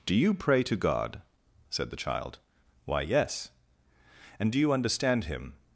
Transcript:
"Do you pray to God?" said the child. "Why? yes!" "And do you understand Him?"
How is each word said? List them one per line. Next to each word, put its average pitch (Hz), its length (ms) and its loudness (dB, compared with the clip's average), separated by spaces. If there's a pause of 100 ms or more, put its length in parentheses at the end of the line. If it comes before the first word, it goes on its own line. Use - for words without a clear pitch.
"Do - 80 2
you 175 180 4
pray 139 300 2
to 120 120 0
God?" 60 460 -2 (480)
said 65 220 -4
the - 100 -10
child. - 380 -6 (460)
"Why? 71 160 -2
yes!" 101 500 -2 (880)
"And 110 120 2
do 123 60 0
you 147 160 2
understand 123 520 0
Him?" 67 280 -8 (220)